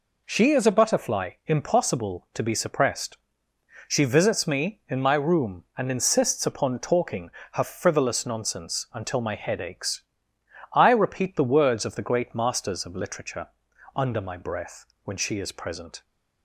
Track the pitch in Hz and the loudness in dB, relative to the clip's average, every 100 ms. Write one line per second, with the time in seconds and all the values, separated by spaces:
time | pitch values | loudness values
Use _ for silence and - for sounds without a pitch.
0 | _ _ - - 247 294 214 196 220 175 | _ _ -6 2 4 6 4 4 4 2
1 | - 104 92 - - 151 - 226 - 135 | 0 -2 -2 -8 0 0 4 2 2 -2
2 | 104 87 _ - 117 107 110 - 135 - | -2 -6 _ -4 -2 -2 -4 -4 -4 -4
3 | - - _ _ _ _ _ - - - | -12 -14 _ _ _ _ _ -20 -4 0
4 | 139 139 202 202 - 139 170 - _ 131 | 4 4 4 2 -2 -2 -2 -8 _ 0
5 | 135 147 143 175 113 90 _ - 127 127 | 2 2 2 2 2 -6 _ -6 -4 -2
6 | - - 262 - 156 - 135 123 - - | 2 2 2 0 -4 0 -2 -2 2 0
7 | - 98 85 - - - 127 - 180 147 | 2 -8 -10 -18 -8 -4 -4 2 2 4
8 | 127 110 123 113 107 95 82 - - 117 | 2 -2 -4 -4 -4 -8 -8 -8 -8 -8
9 | - 127 113 104 - 98 87 92 - - | -4 -2 -2 -4 -4 -4 -6 -6 -8 -8
10 | _ _ _ _ _ - - 143 190 247 | _ _ _ _ _ -20 -2 6 6 6
11 | 185 - 190 - 127 147 139 113 110 - | 2 0 -4 0 4 6 6 2 -4 -6
12 | 107 123 123 113 117 - - 87 87 90 | -2 -2 -2 -2 -2 0 -4 -6 -6 -6
13 | 98 - - 87 82 _ _ _ - - | -6 -8 -10 -12 -12 _ _ _ -10 -4
14 | 131 110 95 87 90 87 85 - _ _ | -2 -2 -6 -8 -6 -6 -8 -14 _ _
15 | - 95 - 104 90 - 95 85 82 - | -10 -6 -4 -4 -6 -8 -8 -8 -12 -18
16 | _ _ _ _ | _ _ _ _